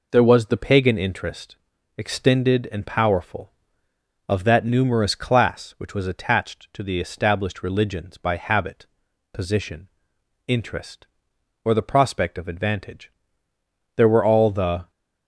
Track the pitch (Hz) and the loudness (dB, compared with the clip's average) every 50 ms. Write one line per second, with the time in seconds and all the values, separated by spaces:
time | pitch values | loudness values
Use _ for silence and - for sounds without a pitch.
0 | _ _ - 120 120 113 120 120 110 _ 117 - - - 135 139 127 123 113 98 | _ _ 4 6 8 8 6 6 4 _ -4 -4 2 4 4 4 4 4 0 0
1 | 92 95 90 - - 85 73 - - _ - _ _ _ _ _ _ _ _ - | -2 -4 -6 -6 -8 -8 -10 -10 -20 _ -20 _ _ _ _ _ _ _ _ -14
2 | 110 - - - - 135 127 131 123 131 127 127 123 - - 104 92 - - 113 | -12 -10 -12 0 2 2 2 4 2 2 2 0 -2 -6 -10 -10 -10 -6 -2 0
3 | 113 107 98 90 - _ - - - _ _ _ _ _ _ _ _ _ _ _ | 2 2 2 0 -2 _ -16 -16 -16 _ _ _ _ _ _ _ _ _ _ _
4 | _ _ _ _ _ - 101 92 90 113 117 113 98 117 120 127 131 127 120 113 | _ _ _ _ _ -4 -4 0 2 2 2 2 2 0 0 0 0 0 0 0
5 | 104 98 - _ - - 127 123 113 92 - - - - - _ 95 - - 104 | 0 -2 -4 _ -2 2 2 2 2 2 -2 -8 -20 -20 -16 _ -16 -10 -8 -8
6 | 92 92 90 - - - 120 104 - - - _ - _ - - 104 98 92 87 | -6 -6 -8 -8 -2 -2 -2 -2 -2 -6 -18 _ -20 _ -14 -12 -8 -4 -4 -4
7 | 85 - - _ 110 107 104 98 101 90 - - - 92 92 101 107 101 95 85 | -4 -6 -6 _ 0 0 0 0 -2 -8 -8 -8 -8 -4 -2 -2 -2 -2 -4 -10
8 | 82 92 - - - 87 87 85 - - 110 104 87 80 - _ - _ _ _ | -10 -12 -20 -8 -4 -4 -4 -4 -2 0 0 0 0 -4 -12 _ -20 _ _ _
9 | _ _ _ _ _ _ - - 92 85 107 101 - - 80 76 95 _ _ _ | _ _ _ _ _ _ -10 -10 -4 -2 -2 -2 -2 -6 -14 -16 -18 _ _ _
10 | _ _ _ _ _ _ _ _ _ - 127 120 101 - - - - - - _ | _ _ _ _ _ _ _ _ _ -4 -4 -4 -4 -6 -10 -10 -10 -12 -20 _
11 | - _ _ _ _ _ _ _ _ _ _ _ _ 113 113 107 101 - - 139 | -20 _ _ _ _ _ _ _ _ _ _ _ _ 0 0 0 0 2 2 2
12 | 135 - - - 92 85 _ - 82 87 85 85 104 104 107 98 - - - - | 2 2 0 -4 -4 -4 _ -10 -10 -10 -8 -4 -4 -4 -4 -4 -8 -14 -20 -20
13 | - _ _ _ _ _ _ _ _ _ _ _ _ _ _ _ _ _ _ - | -20 _ _ _ _ _ _ _ _ _ _ _ _ _ _ _ _ _ _ 4
14 | 117 110 110 113 98 110 110 110 110 107 101 101 92 87 87 87 87 _ _ _ | 4 6 6 4 4 4 4 4 4 2 2 0 -2 -2 -2 -4 -6 _ _ _
15 | _ _ _ _ _ | _ _ _ _ _